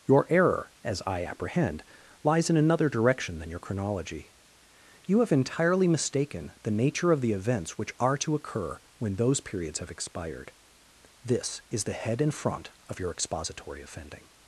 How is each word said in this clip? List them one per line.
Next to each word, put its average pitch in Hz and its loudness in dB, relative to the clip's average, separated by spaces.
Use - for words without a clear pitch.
"Your 135 6
error, 156 4
as 107 -4
I 92 -2
apprehend, 90 -2
lies 160 2
in 170 4
another 160 4
direction 117 2
than 80 -10
your 85 -8
chronology." 95 -4
"You 202 4
have 226 4
entirely 170 4
mistaken 139 -2
the 113 -2
nature 139 2
of 147 4
the 117 2
events 98 -2
which - -6
are 131 2
to 156 0
occur 92 -6
when 101 -2
those 123 2
periods 85 -6
have 87 -8
expired. 82 -10
This - -2
is 113 -4
the 101 -6
head 117 -2
and 151 2
front - -4
of - -10
your 87 -4
expository 76 -8
offending." 73 -16